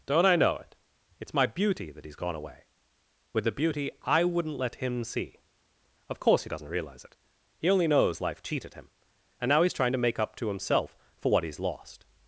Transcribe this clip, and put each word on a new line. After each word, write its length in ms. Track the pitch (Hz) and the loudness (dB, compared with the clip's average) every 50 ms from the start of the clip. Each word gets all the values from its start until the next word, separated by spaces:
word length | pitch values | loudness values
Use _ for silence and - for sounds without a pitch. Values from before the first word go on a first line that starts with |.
| _ | _
"Don't 200 | - 139 165 185 | 0 2 4 4
I 100 | 190 180 | 4 4
know 220 | 160 131 98 78 | 4 4 2 2
it? 180 | 71 - - - _ _ _ _ _ _ _ _ _ | 0 -8 -16 -20 _ _ _ _ _ _ _ _ _
It's 140 | - - - | -14 -4 0
my 120 | 147 131 | 0 0
beauty 460 | 117 - 175 202 214 190 - 92 78 | 2 0 -2 0 0 0 -2 -6 -10
that 140 | 71 78 78 | -10 -12 -14
he's 100 | 78 76 | -14 -8
gone 200 | - 90 87 82 | -4 -4 -4 -4
away 300 | 76 76 76 - - _ _ _ _ _ _ _ _ _ _ _ _ _ _ - | -4 -8 -10 -12 -16 _ _ _ _ _ _ _ _ _ _ _ _ _ _ -4
with 100 | 113 104 | 0 0
the 80 | 113 | 0
beauty 400 | 104 - 151 165 147 147 139 135 - _ - | -2 0 -2 -2 -2 -2 -6 -6 -8 _ -2
I 200 | 127 143 165 175 | 0 2 2 2
wouldn't 340 | 180 175 170 160 156 151 | 2 0 0 -2 -2 -2
let 180 | 127 131 120 - | -2 -4 -4 -4
him 280 | - 131 127 123 123 113 | -4 -4 -2 -2 -4 -4
see. 340 | - - 123 90 67 - _ _ _ _ _ _ _ _ _ _ _ _ _ _ _ | -4 -4 -6 -6 -6 -10 _ _ _ _ _ _ _ _ _ _ _ _ _ _ _
Of 100 | 127 - | -10 0
course, 240 | - 233 196 - - | 4 4 4 4 2
he 60 | - | -6
doesn't 180 | - 78 76 | -8 -8 -6
realize 380 | 73 82 90 80 73 67 65 - | -4 -4 -4 -4 -4 -12 -18 -20
it. 100 | - - _ _ _ _ _ _ _ _ | -20 -20 _ _ _ _ _ _ _ _
He 120 | _ - 175 | _ 0 2
only 180 | 196 190 175 | 2 4 4
knows 340 | 156 151 139 113 92 85 - | 4 4 4 4 4 2 0
life 220 | 92 85 80 - - | -2 -4 -4 -6 -8
cheated 300 | - 151 143 - 80 - | -6 -6 -6 -6 -10 -16
him, 160 | 76 71 - _ _ _ _ _ _ _ _ _ _ | -16 -18 -20 _ _ _ _ _ _ _ _ _ _
and 100 | 120 123 | 0 2
now 140 | 143 156 175 | 4 4 4
he's 100 | 180 - | 2 2
trying 180 | - 135 123 127 | 0 0 0 2
to 40 | |
make 220 | 123 120 120 - - | 2 0 0 0 0
up 160 | 110 - _ | -4 -4 _
to 100 | - 120 107 | -4 -4 -4
himself 480 | 98 98 - - 143 123 80 - _ _ _ _ _ | -4 -4 -2 0 0 0 0 -2 _ _ _ _ _
for 140 | _ - 131 | _ 0 2
what 140 | 107 90 | 4 4
he's 160 | 82 80 - - | 2 0 -6 -4
lost." 480 | 90 90 73 - - - - - - _ _ _ _ | -4 -4 -4 -4 -12 -20 -20 -20 -20 _ _ _ _